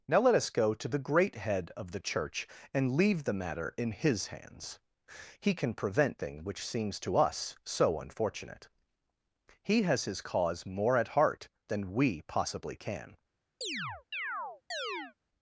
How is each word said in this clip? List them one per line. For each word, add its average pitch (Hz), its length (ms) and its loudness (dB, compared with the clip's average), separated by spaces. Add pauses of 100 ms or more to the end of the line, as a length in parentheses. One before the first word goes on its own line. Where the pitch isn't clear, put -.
Now 160 120 6
let 240 140 6
us 151 160 4
go 110 240 4
to - 140 -6
the 123 100 0
great 151 380 2
Head 95 420 -2
of 90 140 -8
the 95 80 -6
Church - 480 -4 (260)
and 131 220 2
leave 180 300 4
the 104 120 0
matter 85 400 -4
in 117 140 -2
his 110 420 0
hands. - 460 -14 (600)
He 202 140 2
can 127 220 0
prevent 110 460 2
thing 76 280 -8
which 95 220 -6
seems 107 360 -2
to 95 160 0
us - 380 0 (100)
so 92 360 0
unfortunate. - 680 -6 (920)
He 220 220 2
has 151 220 2
his - 180 -6
cause 87 420 0
more 104 320 2
at 113 120 2
heart - 400 2 (180)
than 101 260 -4
we 104 300 2
possibly - 540 -4
can. 104 420 -10 (2250)